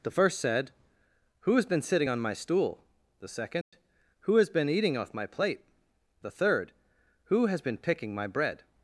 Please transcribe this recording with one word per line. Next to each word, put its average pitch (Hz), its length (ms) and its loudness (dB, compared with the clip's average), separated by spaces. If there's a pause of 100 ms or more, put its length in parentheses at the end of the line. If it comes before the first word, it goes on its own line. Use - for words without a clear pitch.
The 113 80 -4
first 185 280 2
said, 131 320 0 (680)
'Who 214 140 2
has 254 100 4
been 175 160 0
sitting 147 280 0
on 120 120 -2
my 110 140 -2
stool?' 160 520 -2 (340)
The 95 80 -14
second, - 500 -8 (440)
'Who 208 140 2
has 214 140 6
been 147 200 0
eating 175 260 0
off 110 180 -6
my 107 120 -6
plate?' - 380 -4 (580)
The 104 100 -10
third, 156 400 0 (540)
'Who 226 220 2
has 185 140 -2
been 113 160 -4
picking 113 380 -4
my 101 120 -4
bread? 110 360 -4 (200)